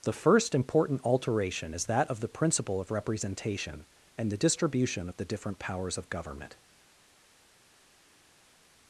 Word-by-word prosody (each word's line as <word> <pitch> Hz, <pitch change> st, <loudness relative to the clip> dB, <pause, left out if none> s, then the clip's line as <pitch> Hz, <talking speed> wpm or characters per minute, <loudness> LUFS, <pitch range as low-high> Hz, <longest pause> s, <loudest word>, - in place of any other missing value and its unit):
"The 110 Hz, -, 0 dB
first 230 Hz, -, +5 dB
important 140 Hz, +1 st, +2 dB
alteration 110 Hz, -9 st, 0 dB
is 85 Hz, -, -2 dB
that 150 Hz, +1 st, +2 dB
of 125 Hz, -4 st, -5 dB
the 115 Hz, -, -3 dB
principle 155 Hz, -12 st, +1 dB
of 95 Hz, -, -7 dB
representation 105 Hz, -6 st, -4 dB, 0.3 s
and 110 Hz, -2 st, -2 dB
the 105 Hz, -, -3 dB
distribution 135 Hz, -, +2 dB
of 90 Hz, -, -11 dB
the -, -, -5 dB
different 105 Hz, -3 st, -6 dB
powers 90 Hz, -2 st, -4 dB
of -, -, -10 dB
government. -, -, -9 dB
110 Hz, 135 wpm, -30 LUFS, 95-130 Hz, 0.3 s, first